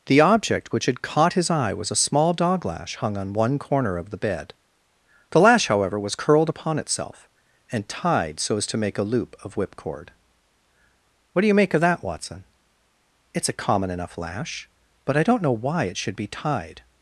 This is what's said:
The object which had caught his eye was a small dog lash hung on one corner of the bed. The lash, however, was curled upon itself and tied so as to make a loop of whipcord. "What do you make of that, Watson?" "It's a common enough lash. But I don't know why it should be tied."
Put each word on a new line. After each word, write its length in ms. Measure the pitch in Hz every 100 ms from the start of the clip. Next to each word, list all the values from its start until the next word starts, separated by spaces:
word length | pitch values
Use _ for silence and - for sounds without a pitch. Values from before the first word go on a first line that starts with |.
| -
The 140 | 139
object 520 | 160 220 - 95 -
which 140 | 117 -
had 160 | 123
caught 300 | - - 170
his 160 | 180 170
eye 240 | 160 113
was 180 | 92 90
a 140 | -
small 280 | - 143 160
dog 320 | 170 175 185
lash 300 | 104 80 -
hung 220 | - 113 101
on 160 | 98
one 260 | 104 113 139
corner 380 | - 139 117 87
of 120 | 85
the 80 | -
bed. 360 | 110 85 73 - _ _ _ _ _ _ _
The 100 | 156
lash, 280 | 208 240 -
however, 320 | 104 95 104
was 160 | 101
curled 360 | - - 151 160
upon 300 | - 160 151
itself 500 | - - - - _ _ _ _ _
and 160 | 117 101
tied 520 | - 175 139 80 78
so 180 | - 107
as 80 | -
to 100 | 117
make 200 | 104 101
a 100 | 104
loop 280 | 120 - -
of 120 | 101 104
whipcord. 580 | 95 - - 71 87 _ _ _ _ _ _ _ _ _ _ _ _
"What 80 | 175
do 60 | 214
you 80 | 202
make 180 | 190
of 80 | 160
that, 220 | 170 170
Watson?" 400 | 95 80 - 90 - _ _ _ _ _ _ _ _
"It's 160 | 175 -
a 100 | -
common 300 | - 104 95
enough 300 | 87 87 -
lash. 500 | 85 95 160 - - _ _ _
But 140 | - 139
I 60 |
don't 180 | 160 240
know 120 | 156
why 320 | 113 127 170 101
it 120 | 101
should 180 | - 95
be 120 | 104
tied." 560 | - 156 127 80 - _ _